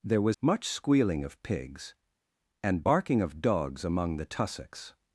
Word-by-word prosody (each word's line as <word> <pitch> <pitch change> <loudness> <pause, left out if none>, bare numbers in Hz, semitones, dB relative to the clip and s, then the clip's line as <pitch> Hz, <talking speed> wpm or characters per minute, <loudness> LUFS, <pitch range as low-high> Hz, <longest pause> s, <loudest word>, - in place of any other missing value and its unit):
There 110 0 +2
was 110 +1 +2
much 170 - +2
squealing 120 - +2
of 70 - -12
pigs, 65 +2 -7 0.7
and 95 -6 -1
barking 145 - +4
of 80 -4 -4
dogs 70 -2 0
among 85 -2 -1
the 80 - -6
tussocks. - - -7
90 Hz, 150 wpm, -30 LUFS, 75-120 Hz, 0.7 s, barking